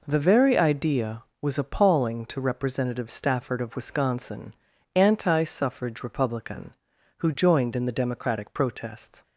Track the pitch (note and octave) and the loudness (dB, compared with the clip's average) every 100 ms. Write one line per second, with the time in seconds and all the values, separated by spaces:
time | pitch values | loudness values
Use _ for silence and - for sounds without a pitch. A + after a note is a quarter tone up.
0 | - D3 D3 A3+ C4+ - D#3+ C#3+ D#3+ C#3 | -2 0 4 4 4 4 2 2 0 0
1 | A2 A2+ _ _ D3 C3+ C3 - G3+ D#3+ | -2 -6 _ _ -4 -2 -4 2 4 4
2 | A#2+ A#2 A2+ - C3 B2 C3+ B2+ B2+ A#2+ | 2 -4 -8 -4 -4 -2 -4 -2 -2 -2
3 | A#2 - C#3 B2+ - B2 A#2+ B2 - - | -8 -4 -2 -2 -2 -6 -4 -6 -6 -2
4 | C3+ B2 - G2+ - - _ _ _ F#3 | 0 -2 -6 -12 -12 -18 _ _ _ 4
5 | G3+ G#3+ F#3+ D#3+ D#3+ - C3 - B2 A2+ | 4 4 2 0 0 -2 -4 -2 -8 -6
6 | A#2+ - B2+ A#2 - - - _ _ _ | -10 -2 -2 -2 -10 -12 -14 _ _ _
7 | _ _ E3 D3 F3+ D#3 A#2+ B2 B2 A#2+ | _ _ -4 2 4 4 2 -2 -2 -2
8 | B2 B2 C3 G#2+ G#2 - C3 - A2+ A2+ | -2 -2 -4 -4 -6 -2 -2 -2 -12 -14
9 | - - _ | -20 -20 _